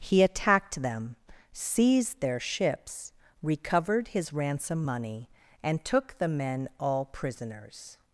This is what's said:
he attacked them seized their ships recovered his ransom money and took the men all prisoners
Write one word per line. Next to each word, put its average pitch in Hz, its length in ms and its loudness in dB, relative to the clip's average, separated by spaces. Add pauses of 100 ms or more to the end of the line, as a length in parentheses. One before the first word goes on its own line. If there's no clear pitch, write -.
he 190 200 6
attacked 190 580 2
them 117 340 -4 (380)
seized 247 680 2
their 123 180 -2
ships - 720 -4 (300)
recovered 175 640 0
his 170 240 -4
ransom 147 520 -2
money 117 440 -6 (340)
and 160 220 -2
took - 340 -2
the 175 120 0
men 135 400 -2 (100)
all 135 240 0
prisoners 113 960 -10 (140)